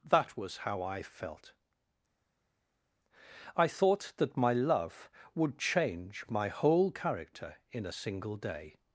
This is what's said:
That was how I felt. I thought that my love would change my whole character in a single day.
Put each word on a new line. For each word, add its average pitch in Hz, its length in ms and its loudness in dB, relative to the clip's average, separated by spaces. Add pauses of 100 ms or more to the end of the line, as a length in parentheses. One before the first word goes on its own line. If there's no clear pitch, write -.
That - 320 4
was 98 220 -8
how 101 240 -4
I 95 220 -4
felt. - 500 -12 (2000)
I 170 120 6
thought 196 500 2
that - 200 0
my 123 160 4
love 123 560 0 (260)
would 156 240 0
change 98 680 -2
my 104 220 -2
whole 170 420 4
character 85 680 -6 (140)
in 113 140 -6
a 85 80 -6
single 104 460 -6
day. 80 380 -10 (200)